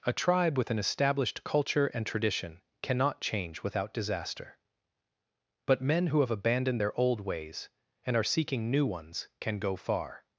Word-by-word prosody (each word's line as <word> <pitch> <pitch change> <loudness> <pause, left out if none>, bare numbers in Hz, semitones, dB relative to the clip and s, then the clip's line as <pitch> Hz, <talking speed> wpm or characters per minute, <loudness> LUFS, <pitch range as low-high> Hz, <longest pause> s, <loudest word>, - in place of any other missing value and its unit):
A 125 - +1
tribe 180 -3 +3
with 125 -2 +1
an 110 - +1
established 140 +3 +1
culture 145 -1 +2
and 115 -5 -4
tradition 95 -6 -1 0.2
cannot 130 +2 +1
change 90 -6 -3
without - - -3
disaster. - - -4 1.1
But 135 -1 +4
men 160 +7 +2
who 155 -3 +3
have 130 -4 +2
abandoned 120 +3 +1
their 105 0 0
old 125 -3 +3
ways 80 -5 -6 0.3
and 125 - -1
are 115 - +4
seeking 125 -4 0
new 145 +2 +4
ones 85 - -4
can 110 -2 -3
go 95 -2 -2
far. - - -4
120 Hz, 160 wpm, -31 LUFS, 105-140 Hz, 1.1 s, But